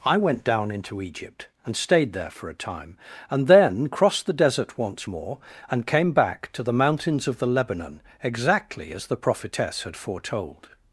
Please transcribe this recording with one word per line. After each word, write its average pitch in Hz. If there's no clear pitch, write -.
I 156
went 165
down 110
into 101
Egypt, -
and 117
stayed 151
there 90
for -
a 78
time, 82
and 139
then 143
crossed -
the 185
desert 139
once 110
more, 90
and 120
came 165
back 117
to 127
the 120
mountains 143
of 135
the 127
Lebanon, 90
exactly 120
as 92
the 123
prophetess -
had 90
foretold. -